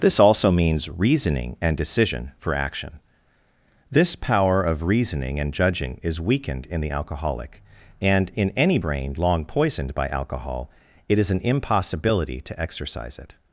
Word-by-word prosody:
This 195 - +6
also 105 -1 +8
means 85 -4 +2
reasoning 85 - +1
and 80 -3 +1
decision 75 - +1
for - - -3
action. 70 0 -4 1.0
This 170 +3 +4
power 95 -1 +2
of 80 -3 -1
reasoning 85 - 0
and 75 -1 -3
judging 85 -6 0
is 85 -1 -3
weakened 105 - -2
in 85 -2 -3
the 75 - -4
alcoholic, 70 -2 -6 0.4
and 95 -1 +3
in 100 -3 0
any 185 0 +4
brain 70 -4 -3
long 85 -1 +1
poisoned 100 - -1
by 65 - -2
alcohol 65 -2 -7 0.4
it 105 0 +4
is 100 -2 +2
an 95 - -1
impossibility 100 - 0
to - - -11
exercise - - -6
it. - - -18
85 Hz, 150 wpm, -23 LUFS, 70-100 Hz, 1.0 s, also